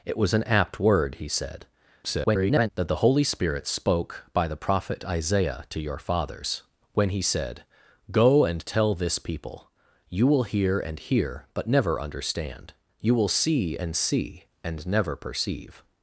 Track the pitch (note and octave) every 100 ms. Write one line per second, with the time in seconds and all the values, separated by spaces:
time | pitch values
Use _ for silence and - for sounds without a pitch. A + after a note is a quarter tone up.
0 | - G#2+ A2 A2 - G#2+ F#2 - G2+ F#2+
1 | C#2 C2+ D2+ - - - - _ _ _
2 | - - D2 G#2 G2 C#3 A2+ - F2+ F2
3 | A#2 C#3 C#3+ - F2 C#2+ - - - E2+
4 | E2+ - - F#2 D#2+ D2+ - F#2+ - -
5 | - E2+ D#2 G2+ E2+ B1 - D#2+ D2+ C#2
6 | - F2 D2+ - - - _ _ _ -
7 | G2+ G2+ - E2 B1 A#1 - _ _ _
8 | - G#2 A#2+ C#3+ G2+ E2 - A2 A2 F2+
9 | F2 - - E2 - - _ _ _ _
10 | _ F2+ B2+ C#3+ A2 G#2 F#2+ G2 - D#2+
11 | - B2 D2 B1 - - G#2+ C#3 F#2+ C#2
12 | D2 C#2 - - D2+ - - _ _ _
13 | G#2+ A#2+ G2+ - D#3+ D3+ F2 D2 E2+ -
14 | - C#3 B1 D2 _ _ E2+ D#2+ E2 G#2
15 | E2 C#2 C2+ C2+ - D#2 - - _ _